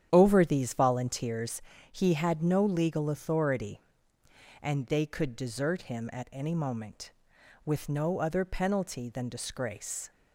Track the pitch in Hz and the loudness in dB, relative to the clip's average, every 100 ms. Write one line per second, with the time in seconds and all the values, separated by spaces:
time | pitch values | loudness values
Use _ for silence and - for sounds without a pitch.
0 | _ 175 202 196 165 143 127 - 131 123 | _ 8 10 8 6 2 0 2 4 4
1 | 123 - 120 113 117 - - - - - | -2 -4 -4 -4 -6 -10 -14 -20 -20 0
2 | 185 151 175 160 170 185 208 170 165 156 | 2 2 0 0 2 2 2 2 0 0
3 | 151 147 - 160 151 127 104 - _ _ | -2 -4 -2 0 0 0 -4 -12 _ _
4 | _ _ _ - - - 147 143 123 151 | _ _ _ -20 -20 -10 -4 -4 0 -2
5 | 151 - 151 117 127 117 143 180 - 117 | -2 -2 -4 -4 -8 -2 -2 -2 -6 -8
6 | 113 127 123 135 147 170 139 117 107 - | -6 -8 -10 -6 -4 -2 -2 -4 -8 -14
7 | - _ _ _ - - - 151 - 147 | -20 _ _ _ -20 -12 -4 -4 -2 -2
8 | 160 185 160 175 185 - 190 202 180 - | -2 -2 -2 -2 -2 -2 0 0 -4 -8
9 | 120 127 123 120 - - 120 92 - - | -8 -6 -6 -8 -10 -6 -6 -6 -10 -10
10 | - _ _ | -12 _ _